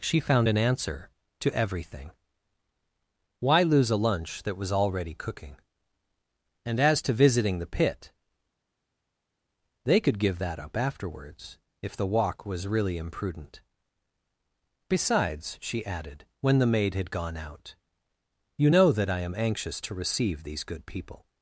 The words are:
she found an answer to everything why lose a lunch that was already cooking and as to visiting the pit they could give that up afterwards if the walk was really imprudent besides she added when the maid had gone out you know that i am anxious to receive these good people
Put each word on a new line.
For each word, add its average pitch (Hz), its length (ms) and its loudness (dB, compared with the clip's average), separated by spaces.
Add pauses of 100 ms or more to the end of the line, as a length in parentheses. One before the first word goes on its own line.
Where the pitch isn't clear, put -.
she - 180 0
found 120 300 4
an 107 100 4
answer 110 520 0 (320)
to - 120 0
everything 82 580 -4 (1300)
why 151 220 4
lose 143 280 4
a 110 60 2
lunch 101 460 -2
that 95 140 -4
was 95 140 -4
already 92 420 0
cooking - 440 -10 (1080)
and 117 140 -2
as 151 240 4
to 127 100 0
visiting 113 460 4
the 85 140 -6
pit - 400 -2 (1700)
they 170 160 4
could 120 180 0
give 95 220 0
that 87 180 -4
up 76 200 -8
afterwards 87 800 -8 (240)
if - 160 -8
the 101 80 0
walk 98 400 0
was 98 260 -4
really 101 240 0
imprudent 85 640 -8 (1300)
besides 107 720 -2
she - 260 -6
added 78 400 -10 (140)
when 135 200 6
the 120 120 4
maid 104 220 2
had 95 180 -4
gone 85 240 -4
out 78 400 -12 (800)
you 147 140 4
know 170 260 6
that 101 160 0
i 90 120 -2
am 87 140 -4
anxious 110 460 -2
to - 140 -8
receive 90 480 -2
these 78 200 -8
good - 220 -10
people - 400 -12 (180)